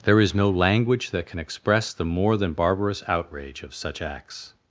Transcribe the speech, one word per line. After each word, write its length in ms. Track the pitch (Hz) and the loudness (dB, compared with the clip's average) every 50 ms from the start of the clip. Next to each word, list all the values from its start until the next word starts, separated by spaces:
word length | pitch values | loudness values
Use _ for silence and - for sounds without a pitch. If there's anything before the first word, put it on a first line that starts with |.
| - | 4
There 160 | 104 104 110 | 6 6 6
is 140 | 107 92 85 | 6 4 2
no 160 | 101 101 101 | 2 2 2
language 640 | 95 90 90 92 101 113 120 117 127 123 - - | 4 4 4 4 4 4 2 2 0 -2 -2 -4
that 160 | - 90 85 | -6 -6 -6
can 100 | - - | -6 -10
express 560 | 87 80 - - - _ 107 104 113 107 - - | -10 -8 -10 -12 -4 _ 2 2 2 2 -2 -6
the 120 | - 85 | -6 -4
more 300 | 82 85 90 98 107 110 | -2 0 0 2 2 2
than 180 | 101 98 87 76 | 2 0 -2 0
barbarous 500 | 80 85 87 98 95 101 101 101 - - | 0 2 2 2 0 -2 -4 -4 -6 -4
outrage 540 | - 90 85 82 - 78 71 69 69 69 - | -4 -4 -4 -4 -6 -12 -12 -12 -12 -14 -14
of 140 | - 67 - | -16 -14 -14
such 260 | - - 78 73 - | -10 -10 -10 -8 -8
acts. 540 | 85 76 71 67 - _ - - - - _ _ _ _ | -8 -8 -10 -12 -14 _ -18 -18 -18 -20 _ _ _ _